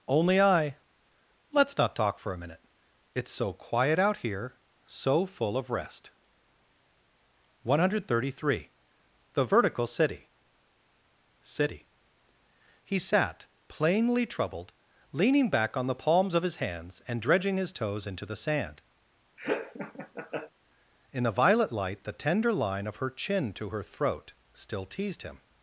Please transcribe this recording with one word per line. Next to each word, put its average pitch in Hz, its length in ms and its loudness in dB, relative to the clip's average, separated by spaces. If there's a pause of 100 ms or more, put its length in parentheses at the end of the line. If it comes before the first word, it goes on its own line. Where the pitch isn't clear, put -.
"Only 175 340 4
I, 170 360 4 (760)
Let's 285 260 2
not 123 180 2
talk 104 240 0
for 101 120 -6
a 90 60 -6
minute. 82 260 -14 (500)
It's - 180 -4
so 104 220 -2
quiet 135 440 0
out 202 200 2
here, 104 400 -6 (280)
so 156 400 0
full 113 320 -2
of 123 120 -6
rest." 87 420 -6 (1500)
One 131 160 4
hundred 190 280 0
thirty 127 340 -2
three 117 280 -2 (640)
THE 139 100 2
VERTICAL 151 440 2
CITY - 420 -2 (1120)
CITY - 440 -4 (960)
He 196 160 -2
sat, 139 480 0 (220)
plainly 226 580 2
troubled, 87 460 -6 (400)
leaning 240 380 4
back 113 260 2
on 127 100 0
the 131 100 0
palms 175 380 2
of 170 100 2
his 180 120 -4
hands 87 500 -6
and 120 140 -4
dredging 120 380 2
his 92 160 -4
toes 104 320 -4
into 98 200 -6
the 104 120 -8
sand. 127 440 -4 (2250)
In 127 120 -2
the 113 80 2
violet 185 400 4
light 98 320 -4
the 104 80 -6
tender 220 420 0
line 101 320 -2
of 107 120 -8
her 131 120 -4
chin 156 440 -4
to 107 160 -8
her 104 120 -4
throat - 520 -4 (200)
still 95 320 -8
teased 196 380 -6
him. 76 160 -12 (240)